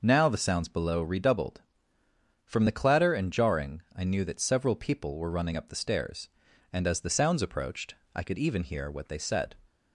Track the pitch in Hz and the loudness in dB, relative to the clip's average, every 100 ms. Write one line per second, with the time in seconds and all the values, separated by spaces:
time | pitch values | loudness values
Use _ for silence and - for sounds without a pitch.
0 | 107 139 156 107 - 90 82 85 82 85 | 6 6 4 2 0 0 0 -2 0 0
1 | 82 92 123 107 67 - _ _ _ _ | 0 2 2 2 -2 -8 _ _ _ _
2 | _ _ _ _ _ 117 110 - 135 151 | _ _ _ _ _ 2 2 4 4 6
3 | 175 143 92 98 113 82 69 78 _ - | 4 2 -2 2 2 2 -2 -8 _ -4
4 | 92 98 87 - - 131 131 107 - 143 | 0 0 -2 -4 0 2 2 -2 -2 -4
5 | 73 76 85 85 85 80 - - - 95 | -4 -4 -2 0 0 -4 -6 -8 -2 -2
6 | - - - _ _ _ _ 92 87 85 | -2 -10 -18 _ _ _ _ -2 0 0
7 | 87 - 151 175 98 - 65 - - - | -2 0 2 2 -2 -4 -6 -8 -12 -16
8 | _ - 85 90 160 104 85 71 71 71 | _ -8 -6 -2 -2 -2 -4 -6 -6 -8
9 | 71 76 - 101 - - _ _ _ | -8 -8 -2 -2 -2 -8 _ _ _